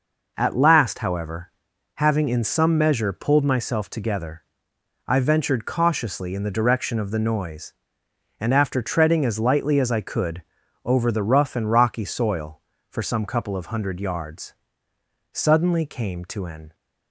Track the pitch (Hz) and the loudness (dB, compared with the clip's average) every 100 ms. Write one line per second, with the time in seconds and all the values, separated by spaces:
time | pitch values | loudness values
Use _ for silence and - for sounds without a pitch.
0 | _ _ _ - 113 - 147 160 123 - | _ _ _ -4 -2 4 6 6 4 -2
1 | 104 87 80 82 87 _ _ _ _ - | -4 -2 -4 -8 -10 _ _ _ _ 0
2 | 151 147 147 120 110 - 160 160 156 123 | 2 2 0 0 -2 0 2 4 2 2
3 | 107 92 - 147 139 127 - 113 101 - | 0 -2 2 2 4 0 0 -4 -4 -6
4 | 107 101 80 80 _ _ _ _ _ _ | -4 -4 -6 -12 _ _ _ _ _ _
5 | - 131 131 156 - 127 - - 170 151 | -2 0 2 2 2 -2 -2 0 0 0
6 | 110 - 92 95 104 101 113 127 - 113 | -6 -6 -6 -4 -2 0 2 2 0 -4
7 | 101 110 110 110 87 76 - _ _ _ | -2 -2 0 -2 -4 -10 -16 _ _ _
8 | _ _ _ _ 113 135 143 131 - - | _ _ _ _ 2 2 2 0 -2 2
9 | 160 165 131 104 117 143 147 143 120 113 | 4 4 2 0 0 0 2 0 2 -2
10 | - - 87 82 _ _ _ _ - 127 | -2 -2 -2 -4 _ _ _ _ 0 2
11 | 117 107 104 135 143 123 110 117 120 - | 2 0 2 2 2 -2 2 4 4 0
12 | 98 - 113 87 76 78 _ _ _ - | -6 -2 -2 -2 -6 -12 _ _ _ -8
13 | 104 117 107 123 107 95 87 113 98 90 | -2 -2 -2 -4 -2 -6 -4 -4 -4 -4
14 | 98 87 78 80 - _ _ _ _ _ | -4 -4 -8 -12 -18 _ _ _ _ _
15 | _ _ _ - - 156 175 170 156 - | _ _ _ -4 2 4 4 0 -2 -4
16 | 107 87 87 104 87 78 78 _ _ _ | -4 -4 -8 -8 -8 -10 -16 _ _ _
17 | _ | _